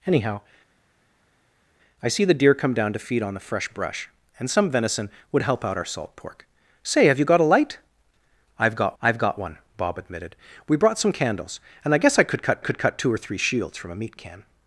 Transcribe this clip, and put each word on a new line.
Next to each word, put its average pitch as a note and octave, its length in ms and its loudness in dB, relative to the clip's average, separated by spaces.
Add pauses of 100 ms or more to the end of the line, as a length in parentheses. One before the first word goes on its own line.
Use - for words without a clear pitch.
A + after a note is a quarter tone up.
Anyhow, A2 340 0 (1600)
I A#2+ 60 -2
see G3+ 160 0
the F3+ 100 4
deer C#3 200 6
come C3+ 200 0
down G#2+ 180 0
to G#2+ 60 -6
feed A#2+ 240 -4
on G2 120 -6
the F#2+ 60 -12
fresh - 280 -6
brush, - 400 -8 (300)
and B2+ 120 -6
some G3+ 200 2
venison A2 380 -2 (220)
would C#3 120 0
help B2+ 220 -2
out F#2+ 120 -4
our F2+ 80 -4
salt - 300 -12
pork. - 320 -18 (360)
Say, C4 240 4
have C3+ 120 4
you D3 60 2
got E3+ 160 4
a D#3 60 4
light?" A#3+ 320 2 (800)
"I've A2+ 160 0
got A2 280 -2
I've A#2 160 0
got G#2+ 240 -2
one," E2 180 -10 (180)
Bob F2 220 -4
admitted. F2 380 -14 (320)
"We D3+ 80 4
brought G#3 240 2
some G#3 120 2
candles, G#2+ 480 -4 (240)
and D3 120 4
I - 20 2
guess C4+ 220 4
I F#3 40 4
could - 200 -4
cut - 180 -2
could - 200 -6
cut - 180 0
two B2 160 0
or A2 60 -2
three - 180 -8
shields G#2 400 -4
from F2+ 140 -14
a F2 40 -12
meat A2 220 -10
can." F2 260 -20 (240)